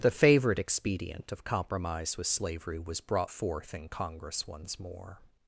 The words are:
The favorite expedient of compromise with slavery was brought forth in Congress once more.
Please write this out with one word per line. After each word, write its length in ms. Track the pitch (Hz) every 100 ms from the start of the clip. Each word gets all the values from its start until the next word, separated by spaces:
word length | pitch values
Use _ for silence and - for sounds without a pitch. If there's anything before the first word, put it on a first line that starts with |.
The 80 | 123
favorite 480 | - 151 143 127 101
expedient 720 | - - 107 92 87 85 -
of 120 | -
compromise 720 | - 101 87 95 85 80 82 -
with 80 |
slavery 540 | 87 - 92 82 - 82
was 220 | 82 80
brought 300 | - 101 90
forth 460 | - 101 78 -
in 140 | 87 80
Congress 580 | - 87 82 78 - -
once 320 | 80 92 -
more. 400 | 90 90 92 87 - _